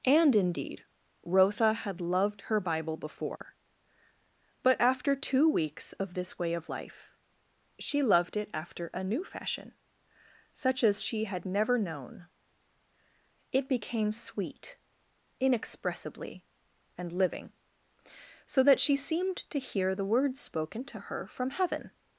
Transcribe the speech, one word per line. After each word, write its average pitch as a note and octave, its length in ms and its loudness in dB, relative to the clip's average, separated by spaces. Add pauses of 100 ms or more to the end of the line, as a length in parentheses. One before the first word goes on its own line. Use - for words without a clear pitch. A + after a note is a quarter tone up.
And D4 320 6
indeed F3+ 480 0 (400)
Rotha G3 500 4
had G3 280 -6
loved F#3 400 0
her A3 180 0
Bible D#3+ 380 -2
before; - 580 -8 (1080)
but B3+ 180 4
after C4 340 2
two C4+ 320 2
weeks E3+ 460 0
of F3+ 220 -6
this F3+ 240 -4
way E3+ 160 0
of E3 160 -6
life - 480 -10 (600)
she - 240 0
loved F#3+ 360 4
it G#3 160 -4
after E3 340 -8
a F#3+ 160 -6
new A#3 220 -2
fashion, - 480 -8 (800)
such C4 300 0
as G#3 200 2
she G#3+ 220 -2
had F#3+ 180 -6
never G#3+ 340 0
known. E3 500 -6 (1200)
It C4 160 2
became A3+ 460 0
sweet - 640 -6 (600)
inexpressibly, - 1080 -2 (520)
and F3 140 -6
living; F3+ 400 -2 (920)
so - 180 2
that B3+ 160 6
she C#4 160 4
seemed F4+ 400 0
to - 240 -6
hear F#3+ 340 -2
the G3 120 -2
words C4 340 2
spoken E3+ 460 -4
to - 140 -10 (120)
her F3 160 -6
from B3+ 220 -4
heaven. - 420 -2 (260)